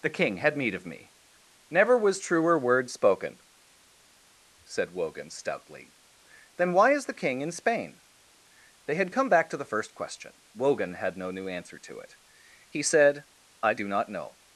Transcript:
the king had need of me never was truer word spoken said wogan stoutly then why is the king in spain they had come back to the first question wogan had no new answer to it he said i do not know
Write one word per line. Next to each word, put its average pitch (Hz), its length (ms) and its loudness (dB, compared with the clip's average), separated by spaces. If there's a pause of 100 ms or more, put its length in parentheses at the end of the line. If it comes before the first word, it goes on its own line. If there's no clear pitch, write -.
the 156 80 -4
king 139 280 -2
had 147 200 0
need 123 160 -2
of 90 100 -8
me - 300 -16 (560)
never 214 260 4
was 202 240 2
truer 170 380 2
word 127 320 2
spoken 90 500 0 (1200)
said 87 300 -6
wogan 78 380 -8
stoutly - 640 -12 (640)
then 180 180 0
why 226 180 6
is 285 140 -2
the 254 100 -8
king 135 240 -4
in 156 100 -6
spain 170 520 -4 (800)
they 147 100 -4
had 185 180 -2
come 262 180 -2
back 165 220 4
to 160 60 -6
the 139 120 -10
first 110 260 -6
question - 480 -14 (100)
wogan 107 420 0
had 90 220 -4
no 92 140 -6
new 95 160 -8
answer 90 320 -10
to - 220 -18
it - 160 -20 (520)
he 147 140 -6
said 143 420 4 (380)
i 110 100 2
do 104 140 -4
not 101 220 -2
know 82 300 -12 (160)